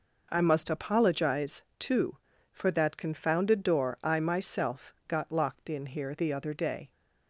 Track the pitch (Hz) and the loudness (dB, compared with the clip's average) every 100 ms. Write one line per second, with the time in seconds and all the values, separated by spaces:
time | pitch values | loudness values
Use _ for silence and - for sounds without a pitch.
0 | _ _ _ 175 170 160 - 156 - 214 | _ _ _ 0 4 2 2 -6 0 4
1 | 220 160 151 139 143 - _ _ - 254 | 4 4 0 0 -4 -8 _ _ -2 0
2 | 147 - _ _ _ - 190 170 156 - | 0 -4 _ _ _ -2 0 2 0 -2
3 | 165 156 165 165 196 220 185 160 131 123 | -8 -2 0 0 2 2 4 2 2 -2
4 | 156 160 160 180 - - 135 131 - _ | -2 0 0 -2 -4 -2 -2 -4 -14 _
5 | - 160 143 160 143 - - 147 139 147 | -6 -4 -2 0 -2 -4 -8 -6 -6 -6
6 | 135 147 165 139 151 151 156 - 139 _ | -6 -2 -2 -2 -4 -4 -4 -4 -12 _
7 | _ _ | _ _